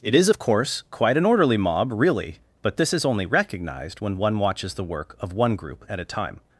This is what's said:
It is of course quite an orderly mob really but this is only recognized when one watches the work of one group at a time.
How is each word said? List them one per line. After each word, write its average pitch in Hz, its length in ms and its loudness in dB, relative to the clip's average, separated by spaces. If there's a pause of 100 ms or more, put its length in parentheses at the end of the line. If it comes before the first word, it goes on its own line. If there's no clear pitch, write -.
It 110 140 0
is 185 140 6
of 214 120 4
course 117 520 0
quite 120 260 2
an 170 80 2
orderly 180 320 4
mob 95 340 0
really 107 460 0 (240)
but - 160 -2
this 160 160 0
is 165 120 -2
only 110 200 0
recognized 85 720 -4
when 101 180 -4
one 107 220 0
watches 98 380 -2
the 101 80 -6
work 82 360 -8
of 90 140 -8
one 113 220 0
group 78 320 -12
at 95 120 -8
a 87 40 -8
time. - 360 -8 (200)